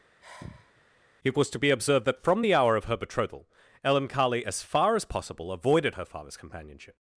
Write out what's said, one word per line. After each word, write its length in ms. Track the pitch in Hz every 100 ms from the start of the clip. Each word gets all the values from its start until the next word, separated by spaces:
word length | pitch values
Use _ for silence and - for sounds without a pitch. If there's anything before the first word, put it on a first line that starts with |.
| _ _ - - - - _ _ _ _ _ _
It 120 | 131 147
was 140 | 139
to 80 | 117
be 100 | 143
observed 360 | 131 123 139 110
that 180 | -
from 180 | - 196
the 140 | 226
hour 220 | 160 123 110
of 100 | 107
her 100 | 110
betrothal 520 | - - 104 69 _ _ _ _
Ellen 240 | 135 139 135
Carley 380 | 127 127 120 104
as 160 | -
far 340 | - 147 190 226
as 80 |
possible 480 | - 95 - 92 82
avoided 440 | 92 123 160 135
her 100 | 95
father's 320 | 85 80 73 -
companionship. 640 | 80 82 76 71 - _ _